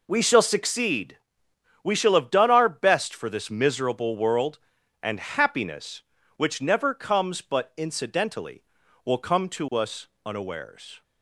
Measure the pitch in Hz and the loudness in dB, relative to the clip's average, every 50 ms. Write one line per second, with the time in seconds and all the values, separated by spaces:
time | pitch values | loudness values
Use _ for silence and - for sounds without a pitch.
0 | _ - 240 240 - - 240 233 - - 214 202 - - - 233 247 214 147 107 | _ -2 -2 0 2 6 6 6 6 6 -2 -2 -2 -4 -4 -4 -2 -2 -4 -4
1 | 90 - - _ _ _ _ _ _ _ _ _ _ _ _ _ _ 180 214 202 | -6 -10 -16 _ _ _ _ _ _ _ _ _ _ _ _ _ _ -4 -2 2
2 | - 214 190 165 131 117 - 190 214 240 240 240 240 220 151 - - 190 180 - | 2 4 4 4 4 4 4 4 6 8 6 6 6 4 0 2 4 4 4 4
3 | - - - - - 113 101 104 - - 107 107 131 147 123 123 131 123 120 - | 2 -8 -10 -8 -8 -6 -6 -6 -6 -6 -2 0 2 2 2 0 -4 -4 -2 -2
4 | 120 113 113 104 110 113 117 120 131 151 151 _ _ _ _ _ _ _ _ _ | -4 -4 -2 0 0 2 2 2 0 -2 -6 _ _ _ _ _ _ _ _ _
5 | - 110 107 101 - - - - 294 285 - 131 107 85 76 - - - - - | -6 -6 -6 -6 -10 -6 0 0 0 2 0 -4 -6 -6 -8 -12 -14 -16 -16 -18
6 | _ _ _ _ _ _ _ - 151 151 - - 135 151 202 240 285 277 262 _ | _ _ _ _ _ _ _ -4 -4 -4 -2 -4 0 0 0 0 0 -4 -6 _
7 | - - 208 196 185 185 175 - - _ 139 131 120 _ _ - 160 160 - - | -2 0 0 0 0 -2 -6 -10 -8 _ -4 -4 -4 _ _ -10 -8 -8 -6 -8
8 | 135 117 - 170 214 220 - 110 85 71 65 - _ _ _ _ _ _ _ _ | -10 -4 -4 -4 -4 -4 -6 -10 -12 -12 -16 -20 _ _ _ _ _ _ _ _
9 | _ 123 127 123 - - 175 185 190 180 - - 160 135 123 113 110 110 - - | _ -2 -2 -2 0 -2 0 0 0 -4 -8 -8 -8 -4 -2 -4 -4 -4 -6 -16
10 | - _ _ _ _ 107 104 104 98 95 85 80 62 55 - - - - - - | -16 _ _ _ _ -8 -8 -8 -8 -8 -8 -10 -12 -14 -18 -20 -20 -20 -20 -20
11 | _ _ _ _ | _ _ _ _